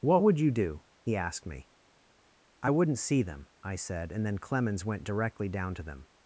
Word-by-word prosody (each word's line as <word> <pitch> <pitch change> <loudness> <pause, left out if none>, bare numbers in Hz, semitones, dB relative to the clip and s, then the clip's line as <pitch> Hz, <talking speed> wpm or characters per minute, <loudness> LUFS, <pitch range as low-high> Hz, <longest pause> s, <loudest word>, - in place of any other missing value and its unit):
"What 175 +8 +7
would 210 -7 +7
you 155 0 +6
do?" 95 - -1 0.2
he 115 - -1
asked 85 -4 -3
me. - - -12 0.9
"I - - +4
wouldn't 150 -3 +4
see 135 +3 +3
them," 75 -7 -11
I 95 0 -5
said, 85 -2 -5
and 110 0 -1
then 100 -1 -1
Clemens 105 -4 -1
went 110 -2 -3
directly 105 -1 -2
down 95 -1 -3
to 90 - -9
them. 75 -4 -13
105 Hz, 200 wpm, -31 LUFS, 90-130 Hz, 0.9 s, What